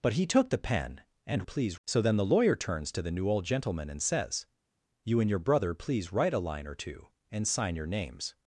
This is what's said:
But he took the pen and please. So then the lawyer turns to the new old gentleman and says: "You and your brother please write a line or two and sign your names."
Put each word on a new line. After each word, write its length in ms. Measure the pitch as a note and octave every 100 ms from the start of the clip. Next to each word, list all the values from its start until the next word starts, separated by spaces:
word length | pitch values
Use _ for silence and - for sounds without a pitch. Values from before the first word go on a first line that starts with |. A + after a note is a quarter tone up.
But 100 | B2
he 120 | A#2
took 240 | F#3 C4 C4
the 80 | -
pen 440 | - G#2+ B1+ C2+ _ _ -
and 200 | C3
please. 380 | - - A2+ E2+ -
So 160 | B2
then 140 | A2 G#2+
the 100 | G2
lawyer 300 | F#3 A#3 -
turns 340 | - D#2+ D2+
to 120 | -
the 100 | E2+
new 180 | F2 F#2+
old 140 | G#2
gentleman 460 | F2+ C3 A#2 E2 D2
and 120 | D2
says: 440 | - D#3+ E2 - - _ _ _ _ _
"You 160 | A2 A#2
and 100 | G#2+
your 80 | G2
brother 340 | E2+ C#3+ F2+
please 380 | E2+ - B2 E2+
write 240 | F#2+ F3
a 60 | B2+
line 260 | E2+ D2+ D2
or 80 |
two 320 | C#2+ - C#2+ - _ _
and 160 | A2 G#2+
sign 300 | - G2+ E2+
your 100 | D#2
names." 480 | G#2 D2 C2+ - _ _